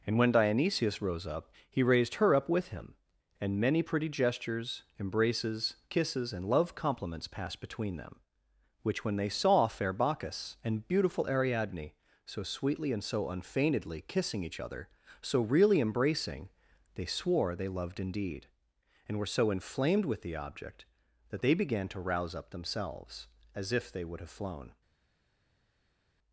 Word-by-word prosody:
And 105 +2 +1
when 120 0 +7
Dionysius 115 - +4
rose 90 -4 -3
up, - - -8 0.2
he 130 - +2
raised 125 -1 +5
her 210 -1 +6
up 140 +2 +3
with 180 +2 +2
him, - - -12 0.4
and 100 0 -1
many 150 +8 +4
pretty 160 -1 -1
gestures, 120 -4 -1
embraces, 110 +2 +1
kisses, 155 -8 0
and 95 0 -6
love 170 +9 +4
compliments 85 - -3
passed - - -8
between 100 -5 -6
them: - - -15 0.6
which - - -2
when 100 -1 -1
they 100 +1 0
saw 185 - +5
fair 100 -4 -2
Bacchus 95 - -2
and 110 -1 -3
beautiful 185 -1 +2
Ariadne 110 - -1 0.3
so - - -7
sweetly 140 -1 -1
and 105 -2 -4
so 105 -4 -2
unfeignedly 90 - -1
kissing 175 - -2
each 80 - -7
other, - - -9 0.3
so 130 - +1
really 175 - +6
embracing, 125 +8 0 0.5
they - - -6
swore 165 - +1
they 95 0 -4
loved 90 0 -6
indeed, 95 -5 -5 0.6
and 105 0 -3
were 105 - -2
so 105 +2 +3
inflamed 140 - +1
with 115 -7 -3
the 85 -2 -6
object, 70 -1 -10 0.5
that - - -8
they 140 +5 +6
began 115 - -1
to 105 -3 -9
rouse 90 -2 -2
up - - -10
themselves, 85 -6 -7 0.3
as 100 +2 -4
if 120 - 0
they 90 -2 -6
would 85 0 -10
have 85 - -13
flown. 85 - -9
110 Hz, 155 wpm, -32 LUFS, 95-135 Hz, 0.6 s, when